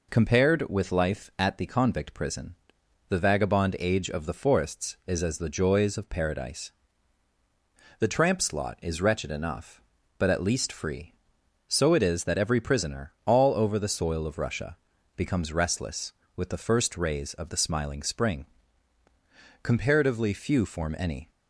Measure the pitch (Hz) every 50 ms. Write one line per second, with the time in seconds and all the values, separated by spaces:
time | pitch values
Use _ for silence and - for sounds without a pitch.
0 | _ _ - 120 110 - 117 123 131 151 165 151 135 - 98 98 92 - 92 90
1 | 90 90 104 - - - _ - 95 98 - - 92 - - 123 127 120 90 78
2 | 76 - _ - 80 - - 67 - 87 87 _ _ _ _ _ _ _ _ _
3 | _ _ 101 87 87 98 101 98 104 90 101 98 98 95 92 - - 90 92 95
4 | 87 - - 90 76 82 85 - - 139 135 90 73 - - _ - - - _
5 | _ - 92 80 87 82 78 - 87 80 - - 92 92 98 101 104 104 - 113
6 | 101 _ - 85 80 78 76 67 64 60 - - - - _ _ _ _ _ _
7 | _ _ _ _ _ _ _ _ _ _ _ _ _ _ _ _ - - - _
8 | 113 110 - - 160 180 190 185 - - - 73 67 60 55 _ - 85 80 80
9 | 92 107 107 - - - 78 73 80 85 67 57 - - - _ _ _ _ _
10 | _ _ _ _ 101 95 87 - 87 98 123 127 - - - - - 80 69 -
11 | - - _ _ _ _ _ _ _ _ _ _ _ _ - - 135 156 170 151
12 | 107 87 85 85 - - 85 90 104 101 123 120 - - 139 117 85 73 69 67
13 | 69 - _ _ _ 104 117 127 135 139 - 92 110 104 104 104 98 101 - -
14 | 90 80 80 80 78 78 73 - 73 65 - - - - - _ _ _ _ _
15 | _ _ _ - 90 - 101 90 80 76 78 85 87 85 - - 60 52 - -
16 | - - _ _ _ _ _ - 90 - 92 87 - - 113 120 120 - - 87
17 | 85 80 76 71 71 - - - 80 78 - - - - 80 76 73 71 71 71
18 | - - - - 117 110 85 67 69 _ _ _ _ _ _ _ _ _ _ _
19 | _ _ _ _ _ _ _ - - - - _ _ - 120 110 101 131 147 156
20 | 143 135 120 110 113 104 98 - - - 151 135 95 - - - 80 78 78 -
21 | 92 85 73 64 - _ _ _ _